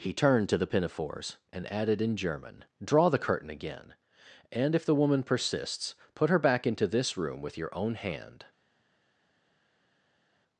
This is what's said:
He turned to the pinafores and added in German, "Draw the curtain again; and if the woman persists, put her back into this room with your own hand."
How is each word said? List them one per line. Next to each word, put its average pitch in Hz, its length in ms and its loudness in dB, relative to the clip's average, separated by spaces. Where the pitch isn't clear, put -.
He 95 120 -4
turned 123 360 4
to 101 80 4
the 90 80 2
pinafores - 720 -4
and 90 180 -10
added 107 320 0
in 113 140 0
German, 69 480 -6
"Draw 131 280 4
the 139 100 2
curtain - 300 -2
again; 76 460 -10
and 139 240 0
if 160 120 0
the 156 100 4
woman 143 280 4
persists, - 720 -4
put 156 140 2
her 175 100 4
back 135 260 2
into 110 220 2
this 117 300 0
room 71 240 -4
with 71 160 -8
your 82 180 -6
own 113 200 -2
hand." 64 500 -8